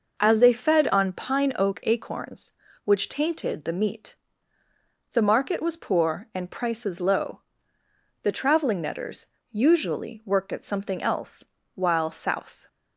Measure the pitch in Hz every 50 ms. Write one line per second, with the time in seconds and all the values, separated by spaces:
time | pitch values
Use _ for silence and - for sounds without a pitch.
0 | _ _ _ _ 208 214 220 214 240 247 233 - - 302 320 311 302 - - 196
1 | 196 190 180 - - - 262 277 277 277 - - 196 196 196 - - - 233 233
2 | - - - - - - - - - - _ _ _ _ - - _ - 202 190
3 | - - - - 302 339 320 - - 156 - 156 - 165 170 180 214 202 - -
4 | - - - _ _ _ _ _ _ _ _ _ _ _ _ _ _ _ _ _
5 | _ _ - 226 214 208 214 254 269 - 370 - 311 339 320 - - - 196 170
6 | 160 160 160 180 220 _ _ 185 180 180 - - 247 233 233 - - 208 170 170
7 | 175 185 196 160 - - - - _ _ _ _ _ _ _ _ _ _ _ _
8 | _ _ _ _ - 202 196 - - 269 302 320 320 254 202 175 160 147 - -
9 | - - 156 - - _ _ _ _ _ - 208 240 311 349 311 233 180 151 -
10 | 90 - - 214 _ 196 196 190 190 - - - - - 208 196 202 - 190 175
11 | - - 175 - - - - - - _ _ _ _ _ _ - 185 175 170 165
12 | 160 160 - - - - - - - - - - - _ _ _ _ _ _